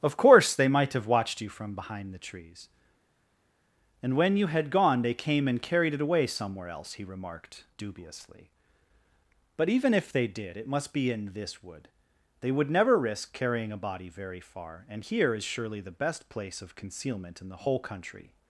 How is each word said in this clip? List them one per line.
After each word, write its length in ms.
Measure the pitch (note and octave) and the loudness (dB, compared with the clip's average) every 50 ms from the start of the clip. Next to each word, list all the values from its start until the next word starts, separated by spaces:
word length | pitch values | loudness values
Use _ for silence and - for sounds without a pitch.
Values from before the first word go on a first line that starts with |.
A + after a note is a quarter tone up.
| - | 0
"Of 140 | D3 - | 0 0
course 380 | - - C4+ C4 G#3 - - - | 6 10 12 12 12 10 6 2
they 120 | - C3+ | 2 2
might 260 | C3+ C#3 C#3 C#3+ C#3 - | 4 4 2 2 2 -2
have 120 | C3 G2+ | -4 2
watched 360 | G#2+ A#2+ A#2 A2+ - - - | 4 4 4 4 0 -6 -8
you 80 | A2 G2+ | -8 -10
from 260 | - - A2 G#2 G2+ | -8 -10 -10 -8 -8
behind 360 | F#2+ - - A2 G2+ G2 F#2+ | -10 -10 -10 -10 -10 -10 -10
the 80 | F#2+ F2+ | -12 -12
trees, 500 | - - - F2+ E2 E2 E2+ - - _ _ _ _ _ _ _ _ _ _ _ _ _ _ _ _ _ _ _ _ _ _ _ _ _ _ _ | -14 -14 -16 -16 -18 -18 -20 -20 -20 _ _ _ _ _ _ _ _ _ _ _ _ _ _ _ _ _ _ _ _ _ _ _ _ _ _ _
and 160 | - B2+ B2+ | -4 0 2
when 180 | C#3+ E3+ G3 G3 | 4 4 4 4
you 120 | G3+ G#3 | 2 2
had 240 | E3 D#3 D#3+ D3+ C#3+ | 2 2 0 0 2
gone 320 | - F#3+ G3 D#3+ C3 B2 A#2 | 2 4 4 6 4 4 2
they 100 | A#2+ A#2+ | 0 -2
came 340 | - - D3+ D3 C#3+ C#3+ | -2 -2 0 2 2 2
and 140 | C3 A#2+ A#2 | 2 0 -2
carried 320 | - - F3 F3 E3+ D#3+ D3 | -2 0 0 2 2 2 0
it 80 | C#3 | -2
away 240 | D3 D3 F3 E3 C3+ | 0 2 2 2 2
somewhere 440 | - - - A2 G2 F#2+ F#2+ F2+ F2 | 0 -2 -6 -6 -8 -8 -8 -10 -10
else," 240 | E2 D2 - - - | -10 -10 -12 -12 -12
he 100 | - G2+ | -12 -12
remarked 640 | F#2 F#2+ F#2 F#2 F2 E2 E2 - - - - - _ _ | -12 -10 -10 -10 -10 -12 -12 -16 -18 -20 -20 -20 _ _
dubiously; 720 | - G#2+ G#2 F2+ - F2 D#2 D2+ - - - - - - _ _ _ _ _ _ _ _ _ _ _ _ _ _ _ _ _ _ _ _ _ _ | -12 -10 -10 -10 -12 -16 -16 -16 -18 -18 -20 -20 -20 -20 _ _ _ _ _ _ _ _ _ _ _ _ _ _ _ _ _ _ _ _ _ _
"but 120 | - D#3+ F3 | -2 0 2
even 240 | A3+ B3+ C4+ C4+ G#3+ | 2 4 4 4 4
if 180 | F#3+ - - | 4 2 2
they 140 | - C3+ A#2+ | 0 0 0
did, 320 | A2 F#2+ A2+ G#2 F2+ E2+ | 0 -2 -8 -10 -8 -10
it 100 | G#2 A2+ | -10 -6
must 240 | B2+ C#3 C#3+ C#3 - | -2 -4 -4 -4 -2
be 200 | - C#3+ C3 B2+ | -4 0 0 0
in 220 | A#2 A2 G#2 G2 F#2 | 0 -2 -6 -8 -8
this 280 | G#2+ G2+ - - - | -8 -10 -10 -12 -16
wood. 280 | - F2+ E2 D2+ - - _ _ _ _ _ _ _ _ _ _ | -18 -18 -18 -18 -20 -20 _ _ _ _ _ _ _ _ _ _
They 120 | - B2+ | -2 0
would 200 | C3 C#3+ D3 C#3 | 2 2 0 2
never 260 | D#3+ F3+ G#3+ C4 B3 | 4 4 6 6 4
risk 340 | F3+ C3 A2 G#2 - - - | 4 4 0 -2 -4 -10 -14
carrying 400 | - - B2+ B2 A#2+ A#2 A2+ G#2+ | -6 -2 -2 0 0 -2 -2 -6
a 60 | G#2+ | -6
body 320 | G2 G2 G2+ F#2+ F#2 F#2 F2+ | -6 -6 -6 -6 -8 -10 -14
very 300 | E2 G2 G2 F#2 F2+ F2+ | -12 -12 -10 -10 -10 -12
far, 480 | - - _ F#2+ E2+ E2 D#2+ F2 - - | -14 -14 _ -14 -14 -12 -14 -18 -16 -12
and 140 | G#2 A2 | -12 -12
here 340 | G2 - G#3+ A#3 F#3 B2+ A2+ | -8 -4 0 2 2 2 2
is 80 | G#2+ | 0
surely 380 | G2+ - - - A#2 A2 G#2+ G#2 | -4 -6 -6 -6 -6 -6 -6 -8
the 100 | F#2+ G2 | -10 -12
best 380 | F2 _ C#3 E3 D#3+ - - _ | -6 _ -4 -4 -4 -6 -16 _
place 340 | - A2+ G2+ F#2+ - - | -8 -8 -8 -8 -10 -14
of 140 | F#2+ F2 - | -16 -16 -14
concealment 640 | - - F#2+ - - - C3+ A#2+ G2 F#2 F2 F2 - | -12 -12 -12 -10 -8 -6 -6 -6 -6 -8 -12 -14 -14
in 80 | G2 F#2+ | -14 -16
the 180 | F#2 - - | -16 -4 -2
whole 160 | C#3 C3+ B2+ | 0 0 0
country." 540 | - - A2 F#2 E2+ - - G2 E2+ - _ _ _ | -2 -8 -12 -10 -12 -14 -16 -16 -20 -20 _ _ _